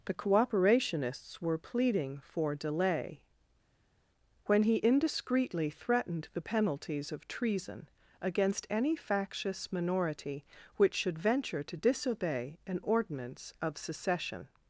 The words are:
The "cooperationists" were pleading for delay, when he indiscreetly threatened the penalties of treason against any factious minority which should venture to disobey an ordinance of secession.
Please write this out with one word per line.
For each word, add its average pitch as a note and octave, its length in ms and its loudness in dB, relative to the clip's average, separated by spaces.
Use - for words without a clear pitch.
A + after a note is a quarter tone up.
The F#3 100 -4
"cooperationists" G3 1300 2
were E3 180 0
pleading E3 640 -2
for D3+ 340 -2
delay, D#3 720 -2
when G#3 180 6
he A3+ 180 4
indiscreetly B3 880 2
threatened E3+ 640 -2
the E3+ 80 -4
penalties D#3+ 760 -2
of - 160 -10
treason F#3+ 640 -4
against G3 480 0
any C4+ 260 2
factious - 760 -4
minority E3+ 760 -2
which G3 180 6
should E3 240 -4
venture G#3 460 0
to - 120 -8
disobey E3 920 0
an F#3 200 -4
ordinance D3 760 -2
of D#3+ 160 -2
secession. - 720 -4